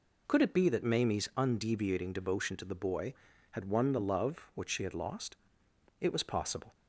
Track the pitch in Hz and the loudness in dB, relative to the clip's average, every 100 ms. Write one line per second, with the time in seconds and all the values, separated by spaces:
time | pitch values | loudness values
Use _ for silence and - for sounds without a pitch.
0 | _ _ - 285 277 180 180 113 117 117 | _ _ 2 4 4 4 4 2 2 4
1 | 120 104 - - 131 113 110 107 101 92 | 4 2 0 0 0 2 0 0 0 0
2 | 90 95 92 98 - 95 92 92 98 87 | -2 -4 -2 0 -2 -6 -6 -4 -2 -2
3 | 104 - - - _ - 95 107 135 127 | -4 -8 -20 -20 _ -10 0 2 2 0
4 | 101 92 120 165 - - 92 - 95 85 | 0 0 0 -4 -14 -10 -6 -4 -4 -4
5 | 85 214 - - _ _ _ _ _ _ | -6 -6 -12 -14 _ _ _ _ _ _
6 | - 139 - 90 73 - - _ | -4 -2 -2 -4 -4 -8 -12 _